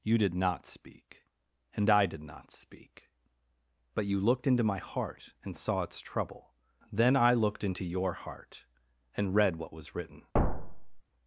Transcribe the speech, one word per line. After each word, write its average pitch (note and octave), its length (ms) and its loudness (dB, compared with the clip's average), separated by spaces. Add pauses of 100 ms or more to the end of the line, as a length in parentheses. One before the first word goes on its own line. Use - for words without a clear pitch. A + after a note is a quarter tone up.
You A2+ 140 2
did G2+ 160 2
not F2+ 320 0
speak, - 600 -20 (500)
and G2+ 120 2
I G#2 200 6
did D#2+ 160 -8
not D2 260 -14
speak, - 600 -20 (840)
but G#2 140 -2
you G2 120 0
looked A#2 280 2
into B2 160 4
my G2+ 160 0
heart - 640 -8
and F#2 120 -8
saw F#2+ 280 -2
its - 160 -8
trouble. - 540 -6 (380)
Then A#2 240 4
I B2 180 6
looked A2 300 2
into F#2+ 220 -2
your F2+ 280 -2
heart, - 520 -14 (500)
and F#2+ 200 0
read G2 220 4
what D#2+ 160 -8
was D#2+ 200 -14
written. - 300 -8 (1040)